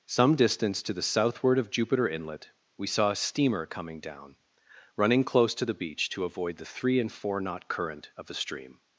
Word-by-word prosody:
Some 125 +6 +5
distance 110 -6 +2
to 110 - -3
the 90 - -7
southward 120 +6 +3
of 120 -6 0
Jupiter 120 +2 +1
Inlet 80 -1 -8 0.3
we 100 - -6
saw 105 0 +3
a - - -3
steamer 110 - +1
coming 80 -3 -10
down, 70 -3 -14 0.6
running 120 +5 +5
close 120 -3 +4
to 125 - -2
the 115 - -1
beach 80 -7 -3
to 95 - -4
avoid 85 -1 -5
the - - -13
three 130 0 0
and 110 -3 -2
four 100 -1 -4
knot 90 -2 -7
current - - -5
of - - -14
the - - -11
stream. 65 -1 -6
105 Hz, 200 wpm, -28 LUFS, 85-120 Hz, 0.6 s, Some